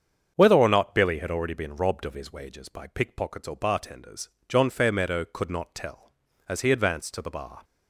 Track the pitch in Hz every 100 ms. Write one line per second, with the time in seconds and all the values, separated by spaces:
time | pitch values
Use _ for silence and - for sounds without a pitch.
0 | _ _ _ - 208 175 113 101 - 107
1 | 92 80 82 85 82 82 78 73 92 -
2 | 73 69 69 76 69 73 69 - 71 -
3 | 131 - 90 101 101 - 104 98 - 62
4 | 57 - - _ _ 123 131 - 120 101
5 | 90 85 82 - 87 87 80 - 76 -
6 | _ _ _ _ - 90 127 131 101 82
7 | - - 82 78 67 - _ _